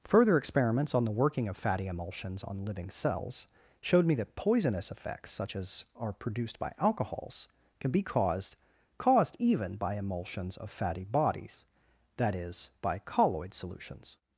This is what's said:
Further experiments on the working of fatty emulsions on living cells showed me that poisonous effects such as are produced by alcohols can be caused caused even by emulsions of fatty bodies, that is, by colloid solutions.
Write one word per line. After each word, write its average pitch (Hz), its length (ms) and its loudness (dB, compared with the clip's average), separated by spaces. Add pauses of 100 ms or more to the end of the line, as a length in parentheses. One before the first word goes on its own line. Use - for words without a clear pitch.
Further 214 320 6
experiments 131 580 2
on 120 100 4
the 110 60 0
working 123 360 2
of 95 100 -6
fatty 95 300 0
emulsions 92 560 -6
on 98 220 -6
living 95 240 -6
cells - 580 -4 (340)
showed 180 240 4
me 165 100 4
that 110 200 -4
poisonous 170 560 0
effects - 400 -8
such - 240 -6
as 92 300 -4 (100)
are 110 180 -6
produced 113 460 -6
by - 200 -4
alcohols - 680 -2 (320)
can 135 120 -2
be 185 120 2
caused 95 520 0 (420)
caused 254 420 4
even 120 380 0
by 101 180 0
emulsions 92 640 -4
of - 120 -10
fatty 90 360 -2
bodies, 107 600 -2 (520)
that 107 180 2
is, 87 340 -6 (120)
by 85 180 -2
colloid 92 540 0
solutions. - 640 -10 (200)